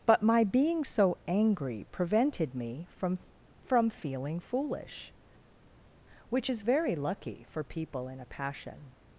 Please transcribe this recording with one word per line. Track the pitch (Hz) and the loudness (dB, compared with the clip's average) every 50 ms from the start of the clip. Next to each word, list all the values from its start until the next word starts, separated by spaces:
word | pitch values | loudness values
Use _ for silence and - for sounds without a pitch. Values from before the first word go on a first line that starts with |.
| _ | _
But | - 220 - 202 | 6 6 6 6
my | 220 226 233 226 | 4 6 6 4
being | 196 185 254 277 320 339 330 285 | 4 4 4 4 4 2 0 -2
so | - - - 202 185 - - - | -2 2 4 4 4 4 0 -4
angry | - 175 202 220 220 208 - 143 127 117 107 - - | -2 2 2 4 2 2 0 -2 -4 -4 -6 -8 -12
prevented | - - 180 170 208 220 262 294 - - 160 131 127 | -4 -2 0 2 4 2 2 2 0 -2 -4 -4 -2
me | 127 120 117 117 143 175 - | -6 -6 -6 -8 -10 -12 -14
from | - - 190 180 185 180 - - - - - - - - | -8 -4 -2 -2 -2 -4 -6 -16 -20 -20 -20 -20 -20 -20
from | - - 262 240 233 226 | -2 2 2 4 4 2
feeling | - - - 143 131 127 135 147 160 170 | -2 -4 -8 -6 -6 -4 -6 -4 -6 -6
foolish, | - - - 262 294 294 - - - - - - - - - - - - - - - - - - - - - - - - - - - - - - - - | -6 -4 -2 -2 -2 -2 -6 -6 -8 -12 -14 -16 -16 -16 -20 -20 -20 -20 -20 -20 -20 -20 -20 -20 -20 -20 -20 -20 -20 -20 -20 -20 -20 -20 -20 -20 -8 -2
which | 226 262 254 - | -2 -2 0 -2
is | 254 214 | -6 -2
very | 202 214 254 302 339 294 175 | 0 0 2 2 2 0 -2
lucky | 147 139 151 202 - - 123 101 - - - | -2 -2 -4 -4 -4 -8 -10 -10 -10 -16 -10
for | - 160 151 | -8 -8 -8
people | - - 160 160 - - 131 127 | -6 -6 -8 -8 -6 -6 -8 -8
in | 131 131 131 | -8 -10 -14
a | 127 | -14
passion. | - - - 139 139 - - - - - 143 151 131 - - - - - | -14 -10 -8 -6 -6 -8 -8 -14 -14 -16 -16 -20 -20 -20 -20 -20 -20 -20